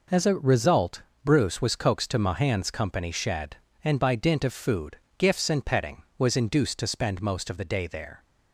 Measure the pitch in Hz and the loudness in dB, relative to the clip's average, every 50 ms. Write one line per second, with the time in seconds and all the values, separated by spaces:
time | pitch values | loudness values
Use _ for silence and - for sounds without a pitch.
0 | _ - 180 180 - 208 196 - 147 131 131 120 110 170 175 123 90 85 - - | _ 2 0 2 4 2 2 4 4 4 4 6 6 4 4 4 2 0 -4 -12
1 | - _ _ _ _ - 151 151 107 87 - - 131 117 - - - 131 107 - | -20 _ _ _ _ 4 4 6 4 2 0 -2 -2 -2 -2 0 0 0 0 0
2 | - - - 117 104 95 82 85 139 143 117 98 92 - - - 113 92 - 98 | -2 -2 0 0 0 0 0 0 0 0 0 0 -2 -4 -4 -4 -4 -4 -4 -6
3 | 87 85 82 - - - 90 78 76 73 - - _ _ _ _ - 156 147 127 | -6 -4 -6 -4 -4 -4 -4 -4 -6 -10 -14 -20 _ _ _ _ -2 -2 0 2
4 | 143 131 127 110 - 165 165 135 - 127 - - - - 113 87 76 73 - - | 2 0 0 2 2 0 0 2 -2 -4 -4 -4 -2 -2 -2 -2 -4 -8 -14 -20
5 | _ _ _ _ 190 190 180 - - - 165 143 - - 131 104 - 76 - - | _ _ _ _ 0 0 2 0 -2 -2 -2 -2 0 0 -2 -2 -2 -4 -12 -14
6 | - _ _ - 131 123 - 135 117 104 - 151 120 - - - - 101 - _ | -20 _ _ 0 0 0 2 0 -2 0 0 0 0 0 -4 -6 -6 -6 -4 _
7 | 127 107 95 90 101 104 95 90 - - 92 87 95 82 110 98 87 82 - 78 | -4 -4 -4 -2 -2 -4 -4 -4 -6 -8 -8 -8 -6 -4 -4 -4 -4 -6 -8 -12
8 | 78 69 - - _ _ _ _ _ _ | -12 -12 -16 -20 _ _ _ _ _ _